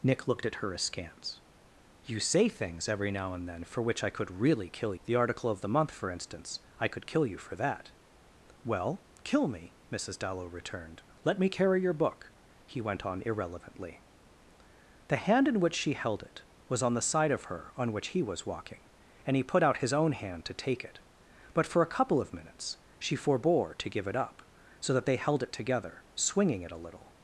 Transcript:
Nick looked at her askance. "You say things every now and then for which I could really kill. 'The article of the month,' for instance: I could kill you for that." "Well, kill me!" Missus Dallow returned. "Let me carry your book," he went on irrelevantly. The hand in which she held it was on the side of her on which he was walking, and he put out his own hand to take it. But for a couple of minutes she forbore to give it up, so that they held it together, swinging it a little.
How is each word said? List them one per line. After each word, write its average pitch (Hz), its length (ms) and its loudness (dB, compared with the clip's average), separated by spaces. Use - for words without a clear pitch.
Nick 127 240 2
looked 120 200 0
at 110 80 -2
her 98 180 -4
askance. - 680 -8
"You 113 140 -4
say 208 300 4
things 87 400 -4
every 101 220 0
now 95 240 -2
and 87 120 -6
then 85 160 -10
for - 200 -4
which 113 200 0
I 104 60 2
could 95 220 -4
really 104 380 2
kill. 104 360 -4
'The 117 100 2
article 120 340 2
of 98 120 0
the 101 80 -4
month,' 143 220 2
for 95 200 -6
instance: - 480 -10
I 113 80 2
could - 200 -6
kill 156 180 2
you 90 140 -6
for - 160 -10
that." 117 360 -4
"Well, 110 380 -2
kill 277 240 2
me!" 90 280 -6
Missus 101 280 -6
Dallow 95 280 -4
returned. 85 560 -10
"Let 170 160 0
me 190 100 4
carry 190 320 4
your 180 120 2
book," - 380 0
he - 160 -8
went 104 280 -2
on 92 160 -4
irrelevantly. 90 800 -6
The - 160 0
hand 254 240 6
in 233 120 4
which 170 160 4
she - 180 0
held 110 280 -2
it - 220 -18
was 127 140 0
on 120 100 4
the 117 80 2
side 156 300 2
of 123 140 0
her 82 300 -10
on 120 160 0
which 104 180 -4
he - 120 0
was 101 240 -4
walking, - 420 -8
and 135 100 2
he 131 80 2
put 175 200 4
out 143 140 6
his 123 160 0
own 156 180 4
hand 92 340 -6
to - 80 -8
take - 300 -4
it. - 160 -16
But 160 100 4
for - 160 4
a 160 160 2
couple 185 240 4
of - 140 -8
minutes - 420 -12
she - 160 -2
forbore 135 640 4
to - 100 -4
give 98 180 -2
it 98 80 -4
up, - 280 -4
so - 140 0
that 127 140 4
they 135 80 4
held 147 260 2
it 123 100 -4
together, 120 520 -4
swinging 160 480 0
it 85 100 -10
a 82 60 -10
little. 82 360 -14